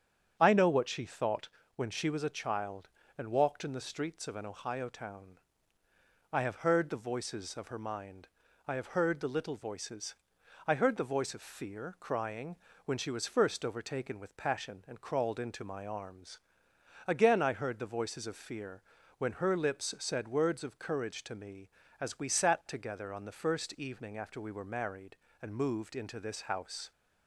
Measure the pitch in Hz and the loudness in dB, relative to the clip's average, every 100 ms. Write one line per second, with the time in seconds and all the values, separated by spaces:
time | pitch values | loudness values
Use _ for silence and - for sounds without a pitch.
0 | _ _ _ _ 175 208 180 135 120 - | _ _ _ _ 8 10 8 6 2 -4
1 | 117 - 113 104 - _ _ - 117 - | -8 0 0 0 -4 _ _ -4 -4 0
2 | 156 151 127 - - 104 101 98 - _ | 0 0 -2 -2 0 0 -2 -8 -14 _
3 | - - 113 123 147 - 151 131 - - | -16 -10 0 4 4 4 -6 -6 -8 -4
4 | 147 - - 104 104 101 123 127 123 - | -6 -4 -8 -6 -8 -8 -4 -4 -4 -6
5 | 110 98 95 92 _ _ _ _ _ _ | -10 -10 -16 -20 _ _ _ _ _ _
6 | _ _ _ 147 127 - 165 170 151 139 | _ _ _ 0 0 2 6 6 4 -4
7 | 120 123 - 113 92 - 104 117 110 107 | -2 -2 -2 -6 -8 -10 -8 -6 -4 -6
8 | 98 95 - _ _ _ - 131 - 180 | -8 -14 -20 _ _ _ -4 -4 0 2
9 | 165 160 143 147 156 123 113 101 - 110 | 4 2 0 0 -2 -6 -6 -6 -8 -8
10 | - - _ _ _ - - 147 254 233 | -10 -12 _ _ _ -6 0 4 4 4
11 | 127 135 131 117 - - 110 101 143 - | 0 2 0 -4 -14 -10 -8 -6 -8 -10
12 | - 123 110 107 147 175 - - - 131 | -2 0 0 -4 -8 -10 -18 -10 -2 -2
13 | - 120 - 254 185 - 123 110 - 135 | 0 -2 2 6 4 4 -4 -4 -4 -6
14 | 123 107 98 - 147 123 - 95 - 123 | -4 -8 -10 -2 0 0 -2 -12 -14 -14
15 | - 143 117 110 120 - 101 98 101 104 | -2 2 2 0 -4 -6 -8 -6 -6 -6
16 | 95 92 90 - _ _ _ _ _ - | -8 -14 -18 -18 _ _ _ _ _ -10
17 | - 160 226 220 139 113 139 110 117 117 | -4 6 8 8 4 2 -2 -2 -4 -2
18 | 113 - 110 101 - 110 98 92 _ - | -2 -4 -8 -10 -10 -8 -8 -12 _ -20
19 | - _ 127 - 185 180 151 135 - - | -20 _ -4 0 0 4 2 0 -6 -4
20 | - 131 113 131 165 156 135 _ - 147 | -2 -2 0 4 4 2 -6 _ -4 -2
21 | 113 - - 107 101 98 98 _ - - | -2 -6 -10 -10 -10 -14 -16 _ -20 -6
22 | 127 - 135 - 180 170 - 127 110 101 | -6 -4 0 4 6 4 0 -8 -6 -6
23 | 101 101 101 - 165 160 - - 135 123 | -6 -6 -8 -2 0 0 -2 -8 -8 -6
24 | 107 107 107 - 107 101 95 117 110 95 | -8 -6 -8 -6 -6 -6 -4 -2 -2 -4
25 | 98 - _ _ 110 107 139 110 107 135 | -14 -20 _ _ -8 -2 0 0 -2 -6
26 | 107 117 107 - - 95 90 - - _ | -6 -6 -6 -6 -4 -4 -4 -12 -12 _
27 | _ _ | _ _